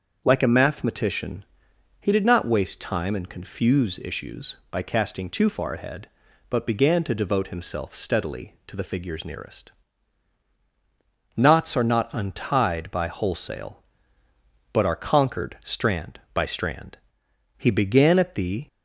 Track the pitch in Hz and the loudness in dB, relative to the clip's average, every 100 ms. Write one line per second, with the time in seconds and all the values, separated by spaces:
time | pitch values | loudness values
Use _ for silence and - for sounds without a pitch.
0 | _ _ 127 135 127 120 139 - 120 - | _ _ 2 4 6 6 4 2 -4 -2
1 | 104 - 82 90 - _ _ _ _ _ | -2 -2 -8 -10 -14 _ _ _ _ _
2 | - 208 202 240 - 110 95 - - 92 | 0 2 4 2 4 2 0 -6 -4 -2
3 | 90 104 90 90 95 - 117 143 110 - | -2 -4 -6 -10 -12 0 4 4 2 -2
4 | - - 62 57 - - _ 92 - 113 | -6 -8 -10 -10 -10 -12 _ -6 -2 -2
5 | 101 - 92 - 214 - 76 76 - 92 | -2 -4 -8 0 0 0 -6 -6 -10 -12
6 | - _ _ _ _ 120 - 107 139 175 | -16 _ _ _ _ -4 -2 2 2 2
7 | 165 107 98 98 95 87 - 73 67 - | 0 -2 0 0 -2 -6 -6 -6 -8 -10
8 | - 113 80 64 - _ - 98 92 92 | -2 -2 -2 -8 -12 _ -12 -8 -6 -6
9 | 90 80 80 71 - - - _ _ _ | -6 -8 -8 -12 -14 -18 -20 _ _ _
10 | _ _ _ _ _ _ _ _ _ _ | _ _ _ _ _ _ _ _ _ _
11 | _ _ _ - 135 160 - 131 117 117 | _ _ _ 4 6 6 4 0 2 2
12 | - 127 98 - - 135 107 85 87 90 | 0 -4 -4 -6 -2 2 2 -2 -4 -4
13 | 85 - 101 82 - 53 52 - _ _ | -4 -2 -4 -4 -6 -8 -10 -16 _ _
14 | _ _ _ _ _ _ _ 110 95 82 | _ _ _ _ _ _ _ 2 2 0
15 | - 147 135 - 80 - - - 117 87 | 2 2 2 -2 -8 -10 -10 -2 0 0
16 | 80 - _ 87 78 - 85 67 71 - | -6 -16 _ -4 -4 -4 -6 -6 -14 -20
17 | _ _ _ _ _ _ 127 98 98 123 | _ _ _ _ _ _ 0 2 2 6
18 | 151 180 180 - 90 104 147 _ | 6 4 2 -2 -4 -4 -8 _